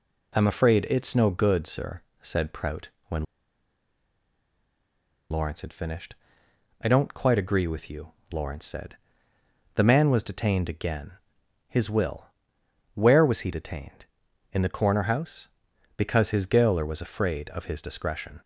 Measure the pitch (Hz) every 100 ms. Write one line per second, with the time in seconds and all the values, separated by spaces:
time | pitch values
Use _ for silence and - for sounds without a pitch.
0 | _ _ _ - 104 - 123 107 - 127
1 | - 123 107 90 104 92 78 - - 85
2 | _ _ - 85 80 - 78 76 - _
3 | _ 80 78 _ _ _ _ _ _ _
4 | _ _ _ _ _ _ _ _ _ _
5 | _ _ _ 80 78 76 78 - 82 82
6 | - - _ _ _ _ _ _ 113 127
7 | 143 - 131 113 95 98 85 78 - 76
8 | 76 _ _ 80 71 71 - 73 - -
9 | _ _ _ _ _ _ _ - 107 135
10 | 151 123 - - 110 95 87 78 87 76
11 | 71 - _ _ _ _ _ 127 110 107
12 | 80 - - _ _ _ _ _ _ -
13 | 113 147 151 113 95 82 - 80 - _
14 | - _ _ _ _ 95 92 - 104 104
15 | 98 123 165 - - _ _ _ _ -
16 | 104 117 107 104 92 117 117 87 76 80
17 | 85 - 98 76 73 80 - - - -
18 | 85 76 - -